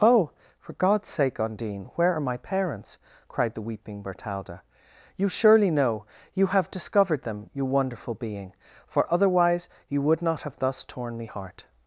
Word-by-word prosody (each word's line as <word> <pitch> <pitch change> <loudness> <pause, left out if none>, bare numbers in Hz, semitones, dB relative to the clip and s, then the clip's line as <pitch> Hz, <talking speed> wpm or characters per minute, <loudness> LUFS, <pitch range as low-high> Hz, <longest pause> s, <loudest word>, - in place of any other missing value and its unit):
"Oh! 220 -8 +6 0.3
for - - -13
God's 200 +3 +2
sake, 140 -4 0
Undine, 110 -3 -5
where 175 +1 +3
are - - -2
my 125 -4 -2
parents?" 180 - -4 0.3
cried 115 -2 -1
the - - -7
weeping 105 -2 -9
Bertalda; 95 -2 -8 0.5
"you 200 +1 +1
surely 215 0 +7
know; 125 -9 +1 0.3
you 195 0 +3
have 190 -3 +1
discovered 185 -5 +2
them, 105 -2 -8
you 140 -1 -2
wonderful 130 -3 -1
being, 100 -4 -8 0.3
for - - +1
otherwise 175 -2 +3 0.2
you 140 0 0
would 160 +3 +2
not 165 -2 0
have 150 - -8
thus 130 0 0
torn 120 -2 -7
me 115 - -7
heart. 100 -4 -11
135 Hz, 165 wpm, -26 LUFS, 110-180 Hz, 0.5 s, surely